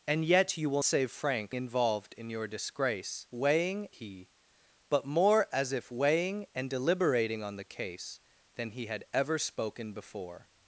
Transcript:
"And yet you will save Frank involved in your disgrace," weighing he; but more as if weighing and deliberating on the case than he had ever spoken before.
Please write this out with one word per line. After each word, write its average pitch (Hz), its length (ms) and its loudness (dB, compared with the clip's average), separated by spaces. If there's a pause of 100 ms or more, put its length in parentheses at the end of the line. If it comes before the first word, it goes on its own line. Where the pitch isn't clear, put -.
"And 156 180 2
yet 185 320 4
you 151 120 0
will 139 140 2
save 135 260 2
Frank 120 440 -2
involved 120 600 0
in 113 140 -10
your 110 160 -4
disgrace," 107 880 -4
weighing 170 580 0
he; 95 380 -12 (600)
but 131 160 2
more 190 480 4
as 131 200 0
if 123 200 -6
weighing 165 640 2
and 131 140 -4
deliberating 127 760 2
on 101 120 -6
the 98 80 -8
case - 560 -8 (360)
than 113 160 -6
he 117 160 -8
had 107 260 -6
ever 139 260 2
spoken 110 540 -4
before. 92 560 -10 (180)